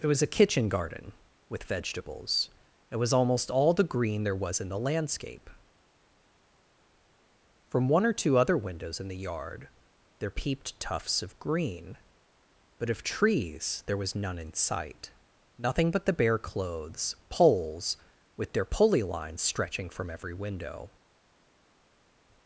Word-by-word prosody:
It 155 - 0
was 150 0 +4
a - - +3
kitchen 155 - +5
garden 100 -1 -4 0.3
with - - -8
vegetables, - - -2 0.4
it - - -8
was 120 +2 +2
almost 125 -1 +3
all 140 +7 +5
the 200 - +5
green 115 - -1
there 100 -2 0
was 95 -1 -1
in - - -6
the 100 +2 -5
landscape. 150 +4 -3 2.2
From 125 0 +2
one 160 +7 +5
or 235 - +5
two 155 - +2
other 125 0 +6
windows 85 -5 -6
in 95 - -8
the 95 - -8
yard 90 -3 -9 0.5
there - - -5
peeped 135 -1 -5
tufts - - -1
of - - -12
green; 145 - -3 0.8
but 120 - -4
of 115 - -2
trees 150 - +1
there 100 - -1
was 100 0 -3
none 100 -4 -4
in 80 -1 -12
sight - - -1 0.5
nothing 130 +8 +2
but 195 - -1
the 195 - +4
bare 115 -6 +4
clothes 85 -7 -4
poles 80 +1 +4 0.4
with - - -6
their - - +2
pulley 210 - +4
lines 85 -3 -6
stretching 95 -3 0
from 90 -1 -8
every 85 +2 -9
window. 95 -3 -8
110 Hz, 145 wpm, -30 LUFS, 90-140 Hz, 2.2 s, other